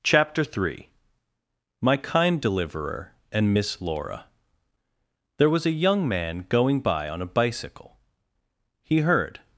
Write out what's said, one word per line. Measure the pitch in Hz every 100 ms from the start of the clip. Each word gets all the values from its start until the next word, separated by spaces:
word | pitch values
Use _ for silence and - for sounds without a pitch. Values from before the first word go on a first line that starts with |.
CHAPTER | - 151 151 -
three | 147 - 90 - - _ _ _ _ _ _ _ _ _
MY | 127 139
KIND | - 165 175 170
DELIVERER | 120 95 82 82 73 - 87 _ _
AND | 107 104
MISS | 101 101 -
LAURA | 87 76 73 50 - _ _ _ _ _ _ _ _ _ _ _
There | 151
was | 160 165
a |
young | 160 180 202 151
man | 92 82 85 92
going | 120 127 139
by | 110 78 76
on | 82
a | 90
bicycle. | - 120 110 73 - - _ _ _ _ _ _ _ _ _
He | _ 156
heard | 156 156 80 - _